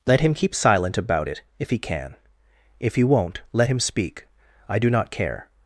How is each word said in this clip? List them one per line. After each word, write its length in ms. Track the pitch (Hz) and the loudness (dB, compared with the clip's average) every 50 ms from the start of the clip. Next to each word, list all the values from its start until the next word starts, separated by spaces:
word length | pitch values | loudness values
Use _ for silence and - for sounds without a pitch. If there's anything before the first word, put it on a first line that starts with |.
| _ | _
Let 140 | - 127 135 | 4 2 4
him 120 | 151 156 151 | 4 2 2
keep 220 | - - 190 - | 0 -2 -2 -2
silent 420 | - - 123 104 92 90 92 - | 2 4 4 4 4 2 0 -2
about 320 | - 92 - 85 78 76 | -4 -2 0 -2 0 -2
it, 140 | - 73 - _ _ _ _ | -4 -8 -10 _ _ _ _
if 120 | 135 - | -4 -4
he 80 | 127 110 | -4 -4
can. 360 | - - - 73 65 69 - _ _ _ _ _ _ _ _ _ _ _ _ _ | -2 -6 -6 -6 -8 -12 -16 _ _ _ _ _ _ _ _ _ _ _ _ _
If 160 | 120 117 - | -6 -2 0
he 80 | 127 123 | 2 2
won't, 380 | 127 143 120 90 85 - - - - | 4 4 2 2 -2 -6 -14 -16 -4
let 180 | - 113 120 | 0 0 2
him 120 | 127 131 123 | 2 2 -2
speak. 480 | - - - 110 95 78 _ - - _ _ _ _ _ _ _ _ - | -2 -2 -2 -4 -4 -4 _ -14 -20 _ _ _ _ _ _ _ _ -4
I 100 | 95 110 | -2 0
do 120 | 117 120 | 2 2
not 200 | 120 117 95 - | 2 2 0 -2
care. 380 | - - 98 71 57 50 - _ _ _ _ | -4 -4 -2 -2 -4 -8 -12 _ _ _ _